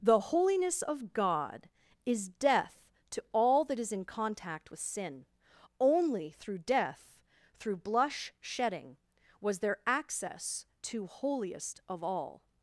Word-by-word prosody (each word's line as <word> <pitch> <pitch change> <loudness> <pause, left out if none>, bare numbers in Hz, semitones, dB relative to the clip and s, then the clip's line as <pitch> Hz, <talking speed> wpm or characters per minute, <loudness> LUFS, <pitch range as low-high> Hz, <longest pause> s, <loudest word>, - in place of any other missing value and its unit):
The 225 +1 +9
Holiness 360 - +3
of 275 - -5
God 175 -5 0 0.4
is 225 -5 +1
death 265 +10 +2 0.2
to 460 - -5
all 250 +6 +7
that 275 -4 -2
is 230 -3 -2
in 195 -3 -3
contact 185 -8 -5
with 155 - -15
sin. 155 -11 -5 0.6
Only 265 - +4
through 195 +5 -8
death, 255 +11 0 0.3
through 210 -4 -4
blush 235 - +1
shedding, 180 - -3 0.4
was 205 -2 0
there 205 0 0
access 285 +6 -1 0.2
to 220 -5 -5
Holiest 265 - -4
of 180 -2 -7
all. 165 -5 -4
220 Hz, 130 wpm, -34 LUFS, 185-270 Hz, 0.6 s, The